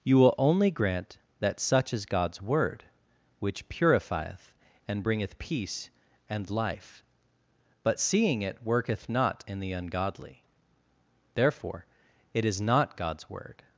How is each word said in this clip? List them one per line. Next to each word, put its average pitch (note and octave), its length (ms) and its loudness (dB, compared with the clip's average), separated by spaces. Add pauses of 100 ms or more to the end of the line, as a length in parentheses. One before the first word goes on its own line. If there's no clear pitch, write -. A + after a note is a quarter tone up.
You C3 140 6
will B2+ 200 8
only F3+ 340 4
grant F#2+ 460 -2 (220)
that G2+ 200 0
such - 340 0
is G#2 120 -4
God's F2 360 -2
Word A2+ 440 -2 (540)
which - 300 -4
purifieth F#2 840 0 (340)
and G2+ 160 -4
bringeth G#2+ 360 -2
peace - 500 -8 (400)
and G2+ 200 -6
life; G#2 540 -6 (800)
but A2+ 160 0
seeing F#3 420 0
it G2 220 -4
worketh A#2 460 -2
not A#2+ 380 -2
in G2 120 -8
the F#2+ 140 -4
ungodly, F2+ 680 -6 (920)
therefore F#2 500 -2 (480)
it A2+ 120 0
is G2 160 0
not A#2+ 360 2
God's D#2+ 320 -6
Word. - 340 -16 (140)